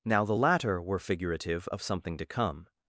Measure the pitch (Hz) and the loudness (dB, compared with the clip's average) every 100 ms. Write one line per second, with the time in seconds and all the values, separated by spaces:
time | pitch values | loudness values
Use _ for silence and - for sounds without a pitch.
0 | 113 107 104 107 143 175 117 90 87 95 | 2 2 4 4 4 4 2 -2 0 -2
1 | - 90 87 82 - 85 - - - 95 | 0 0 0 -2 0 -2 -2 -6 -2 -2
2 | 87 80 82 - 107 76 87 _ | -2 -6 -6 -2 -2 -4 -14 _